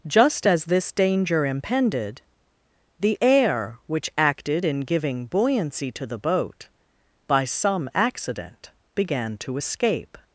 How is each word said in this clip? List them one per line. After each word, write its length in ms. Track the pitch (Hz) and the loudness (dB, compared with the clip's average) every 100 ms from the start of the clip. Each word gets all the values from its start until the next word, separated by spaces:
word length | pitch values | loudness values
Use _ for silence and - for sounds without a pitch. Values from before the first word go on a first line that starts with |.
| 156 | 2
Just 400 | 220 277 - 208 | 4 4 4 2
as 180 | 170 | 2
this 260 | 165 180 - | 2 0 0
danger 540 | - 190 190 180 165 | 0 2 2 0 0
impended, 760 | 139 135 - 254 247 139 104 123 _ _ _ _ _ _ _ _ | 0 -2 -2 0 0 0 -6 -8 _ _ _ _ _ _ _ _
the 200 | 208 - | -2 2
air 580 | 247 269 233 123 107 120 - | 4 4 4 0 -4 -10 -6
which 220 | 156 - - | -4 -4 2
acted 480 | 151 139 - 160 | 2 2 -2 0
in 180 | 180 139 | 0 -2
giving 440 | 131 165 143 123 120 | -2 -2 0 -4 -2
buoyancy 680 | 185 247 262 151 - 135 | 0 0 0 -2 -4 -8
to 140 | - 120 | -6 -8
the 120 | 113 | -4
boat, 500 | 151 180 101 - - _ _ _ _ _ - | -2 -2 -2 -8 -20 _ _ _ _ _ 0
by 180 | 135 | 0
some 460 | 135 - 202 196 131 | 2 -2 0 0 -2
accident, 760 | - 202 - - 107 82 - - _ _ - | 0 0 -2 -8 -8 -10 -18 -20 _ _ -4
began 420 | 185 135 110 107 | -2 -2 -2 -6
to 200 | - 131 | -6 -6
escape. 640 | - - 233 147 - - _ | -6 -2 -2 -2 -6 -20 _